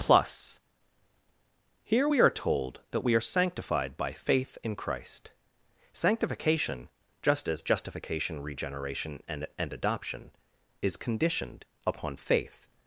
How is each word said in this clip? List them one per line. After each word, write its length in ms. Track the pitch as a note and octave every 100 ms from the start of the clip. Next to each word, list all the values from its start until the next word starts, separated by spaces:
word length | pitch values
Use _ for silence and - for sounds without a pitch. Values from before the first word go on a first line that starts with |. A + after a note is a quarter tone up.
"Plus 580 | - A#2 - - - - _ _ _ _ _ _ _ _ _ _ _ _
Here 260 | - A#3 D4
we 140 | C#4+
are 80 | D#3
told 500 | - F2+ C#2+ C2 - _
that 120 | A2+
we 100 | B2 A2+
are 200 | - F3+
sanctified 640 | F3+ - - D2+ C2+ C#2
by 160 | C#2+
faith 440 | - - C3+ C3 -
in 140 | A2+ G#2
Christ. 540 | - B1+ - - - _ _ _ _ _ _
Sanctification, 960 | - F3 A3+ F3+ A#2+ D#3 D#3+ - C2+ - _ _ _
just 280 | - - E2
as 120 | D#2+
justification, 800 | - G#2+ - E2 - D#2+ - D#2
regeneration, 800 | D2 C#2 D2 C#2 C#2 C2+ D#2 C#2+ -
and 180 | D2 D2 -
and 160 | D#2+
adoption, 580 | D#2+ G#2 A2 - - - _ _ _ _ _
is 140 | G2+ -
conditioned 680 | - A2+ E3 - B1+ A1+ - _ -
upon 300 | - D#2
faith. 540 | C#2 - - - - - _